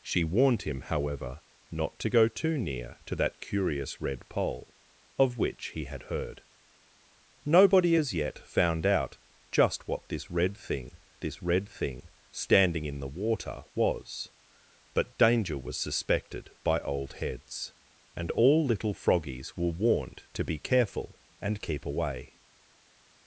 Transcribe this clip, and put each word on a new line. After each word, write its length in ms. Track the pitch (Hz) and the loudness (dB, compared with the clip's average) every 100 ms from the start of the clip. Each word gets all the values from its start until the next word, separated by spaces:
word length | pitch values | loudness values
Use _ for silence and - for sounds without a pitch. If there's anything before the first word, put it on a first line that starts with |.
She 220 | - 90 | 0 0
warned 400 | 80 95 135 117 | 2 4 4 2
him, 180 | - 67 | -2 -6
however, 600 | - 78 71 71 64 67 _ _ _ | -2 -2 0 -4 -6 -10 _ _ _
not 300 | 80 78 _ | -4 -4 _
to 100 | 107 | 0
go 180 | 113 113 | 4 4
too 300 | - 160 156 | 2 -2 -2
near 420 | 87 64 60 - | -2 -4 -6 -12
to 100 | - | -8
that 240 | 80 76 - | -2 -2 -4
curious 600 | - 98 92 71 67 - | -4 0 0 0 -4 -4
red 260 | 73 65 - | -4 -4 -6
pole, 480 | - 90 64 64 _ _ _ _ - | -2 -2 -4 -10 _ _ _ _ 0
of 200 | 135 120 | 0 2
which 300 | 80 - - | -2 -2 -8
he 180 | 80 | -8
had 180 | 67 67 | -8 -10
heard. 380 | - 78 62 57 _ _ _ _ _ _ _ _ _ _ | -6 -6 -6 -10 _ _ _ _ _ _ _ _ _ _
Nobody 500 | 147 170 196 190 170 | 4 6 8 6 6
as 200 | 165 143 | 2 2
yet 260 | 82 73 - | -2 -4 -6
found 460 | - - 87 82 98 | -4 2 2 2 2
out 320 | 95 67 - _ _ _ | 2 0 -8 _ _ _
just 360 | - 123 - - | 2 2 2 -4
what 200 | 73 _ | -6 _
this 220 | 78 - | -8 -2
red 260 | 85 92 101 | 0 0 -2
thing 420 | - 69 62 - _ _ | -6 -6 -6 -16 _ _
this 220 | 80 - | -8 -4
red 260 | 87 90 104 | 0 0 -2
thing, 420 | - 73 64 - _ _ | -6 -6 -6 -14 _ _
standing 540 | - - 98 95 80 76 | -12 2 4 4 0 -4
in 140 | 71 | -4
the 80 | 67 | -6
water, 560 | 76 110 110 - 52 - | -4 -2 -2 -4 -10 -8
was; 560 | - 107 60 - - - _ _ _ _ _ _ | 0 0 0 -8 -14 -14 _ _ _ _ _ _
but 240 | - 82 - | -2 -2 4
danger 400 | 117 120 95 71 | 4 4 0 -4
was 200 | 64 - | -6 -6
suspected 760 | 76 - - 85 - 57 - - | -6 -6 0 0 0 -12 -12 -6
by 160 | 80 82 | 0 0
old 320 | - 69 69 | 0 -4 -4
heads, 600 | - 76 64 - - - _ _ _ _ - | -4 -6 -6 -12 -12 -12 _ _ _ _ -8
and 160 | 87 | -4
all 340 | - 123 156 143 | 2 4 4 2
little 280 | 110 107 | 0 -2
froggies 640 | 98 - 90 76 64 64 - | 0 2 2 0 -8 -10 -2
were 140 | 87 | -2
warned 520 | 82 113 90 65 - - | 2 2 2 -2 -12 -12
to 100 | - | -6
be 160 | 85 76 | -4 -4
careful 600 | - 127 - - - - _ _ | 0 2 2 -2 -8 -14 _ _
and 200 | 98 107 | -4 -4
keep 240 | - 73 - | -2 -4 -2
away. 520 | 73 76 65 65 _ _ _ _ _ _ _ _ _ | -2 -2 -4 -10 _ _ _ _ _ _ _ _ _